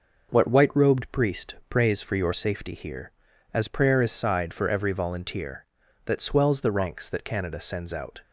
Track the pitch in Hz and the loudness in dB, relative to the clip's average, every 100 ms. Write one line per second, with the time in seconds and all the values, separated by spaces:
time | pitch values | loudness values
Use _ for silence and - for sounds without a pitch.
0 | _ _ _ 120 - 127 143 147 139 131 | _ _ _ 2 6 6 6 6 4 4
1 | - - 110 87 - - _ 123 117 101 | 0 -2 -2 -2 -12 -18 _ 2 2 2
2 | - 98 87 90 107 101 - - 80 64 | -2 0 0 0 -2 -4 -8 -10 -10 -10
3 | 69 _ _ _ _ 117 110 - 139 131 | -14 _ _ _ _ -4 -2 2 4 4
4 | 117 - 113 90 85 - 98 101 101 95 | 2 0 0 0 -2 -4 -2 0 -2 -2
5 | 87 90 90 98 71 65 _ _ _ _ | -4 -4 -6 -6 -8 -10 _ _ _ _
6 | - 101 - 143 143 139 120 101 90 - | -6 -4 0 2 4 2 0 0 -2 -6
7 | - 90 - 107 90 78 - 90 85 80 | -8 -8 -4 -6 -4 -6 -6 -6 -6 -8
8 | 64 - _ | -10 -14 _